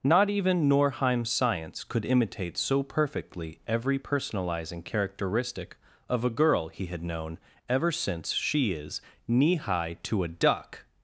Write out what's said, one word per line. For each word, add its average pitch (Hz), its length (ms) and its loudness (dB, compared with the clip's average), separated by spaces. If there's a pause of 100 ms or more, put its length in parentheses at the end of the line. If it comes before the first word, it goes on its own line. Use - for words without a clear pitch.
Not 180 280 6
even 180 360 2
Norheim's 131 600 2
science 87 540 -2
could 113 220 -2
imitate 107 520 0
so 139 240 0
perfectly 95 840 -4
every 117 320 0
personalizing 87 880 -4
characteristic 98 920 -2 (320)
of 120 160 0
a 123 60 2
girl 113 400 2
he - 160 -6
had 85 180 -6
known 82 340 -4 (300)
ever 143 240 0
since 85 400 -4
she 131 400 0
is 78 300 -6 (260)
knee 143 280 4
high 85 480 -2
to 95 200 0
a 82 60 -2
duck! 101 560 -2 (180)